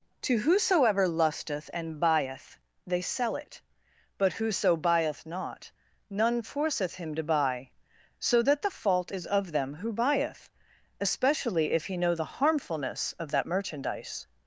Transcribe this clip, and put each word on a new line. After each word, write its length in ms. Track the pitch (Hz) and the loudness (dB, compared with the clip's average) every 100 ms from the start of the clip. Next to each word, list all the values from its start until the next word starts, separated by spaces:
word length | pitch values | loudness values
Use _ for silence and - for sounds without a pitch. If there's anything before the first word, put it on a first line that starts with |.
| _ _ | _ _
To 160 | - 233 | 0 0
whosoever 680 | 247 392 - 359 240 196 185 | 4 2 4 4 4 4 2
lusteth 600 | 165 160 - - 151 - | 4 2 0 -6 -6 -4
and 240 | 175 165 151 | -6 -6 0
buyeth, 560 | 165 156 131 135 - - _ _ - | 2 2 0 -8 -14 -20 _ _ -4
they 140 | 180 | -2
sell 320 | 180 - 240 | -2 -2 -2
it, 260 | 156 - - _ _ _ _ _ _ | -2 -8 -20 _ _ _ _ _ _
but 160 | 190 | 0
whoso 420 | - 220 202 196 | 2 -2 2 2
buyeth 520 | 165 170 170 160 147 160 | 4 4 4 2 -2 -6
not, 440 | 175 147 - - _ _ _ _ | -6 -6 -8 -16 _ _ _ _
none 320 | 196 226 240 | 0 2 0
forceth 540 | 226 285 311 - 180 | -4 -2 -2 -2 -4
him 180 | - 165 | -4 -6
to 80 | 151 | -4
buy; 480 | 151 151 135 127 135 _ _ _ _ _ | 0 2 2 -2 -10 _ _ _ _ _
so 240 | - 240 | 0 2
that 220 | 233 294 | 4 2
the 80 | 403 | 0
fault 420 | - 214 180 180 | 0 2 2 0
is 160 | 190 175 | -6 0
of 240 | 202 190 | 0 2
them 240 | 147 135 | -2 -2
who 180 | 151 214 | -4 -6
buyeth, 580 | 208 247 262 117 - - _ _ _ _ _ | 0 0 2 0 -4 -20 _ _ _ _ _
especially 720 | 196 - 262 302 233 175 156 | -4 0 0 2 0 0 2
if 140 | 165 - | 0 -2
he 100 | 180 | -2
know 180 | 175 | 0
the 100 | 165 156 - | 0 -4 0
harmfulness 760 | 294 320 - 156 131 - - | 2 2 -2 -4 -4 -4 -8
of 180 | - 151 | -6 -2
that 120 | 139 151 | -2 0
merchandise. 800 | 185 196 147 131 107 - - - _ | -2 -4 -6 -4 -6 -10 -14 -16 _